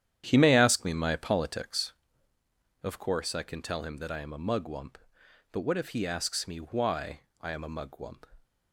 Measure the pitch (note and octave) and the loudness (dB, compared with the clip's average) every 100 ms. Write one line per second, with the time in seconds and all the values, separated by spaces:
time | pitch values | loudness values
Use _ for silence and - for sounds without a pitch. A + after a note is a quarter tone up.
0 | _ _ - B2+ D#3 B2 A#2+ - F2+ D#2+ | _ _ 4 8 10 8 8 4 0 0
1 | D#2+ - - G2+ D2+ - - - - _ | 0 0 2 0 0 -6 -6 -6 -6 _
2 | _ _ _ _ _ _ _ _ F#2+ - | _ _ _ _ _ _ _ _ -8 -6
3 | - F2 - - - E2 - E2 D#2+ D2 | -2 0 0 -6 -6 -10 -6 -6 -6 -8
4 | D#2+ D#2 D2 D2+ F2+ A2+ D#2 D2 C#2 - | -8 -6 -8 -6 -2 -2 -4 -10 -10 -18
5 | - _ - _ _ F#2+ G#2 E3 - A#2+ | -20 _ -20 _ _ -6 -2 -2 -4 -4
6 | F2+ F2 - - - E2 D#2 A#2+ A#2 D#2 | -2 -2 -4 -4 -6 -10 -6 -2 0 0
7 | C2+ - _ _ E2+ D#2+ D#2 D#2+ C#2 - | -6 -12 _ _ -8 -6 -6 -8 -10 -12
8 | B1+ - - - _ _ _ | -14 -14 -20 -20 _ _ _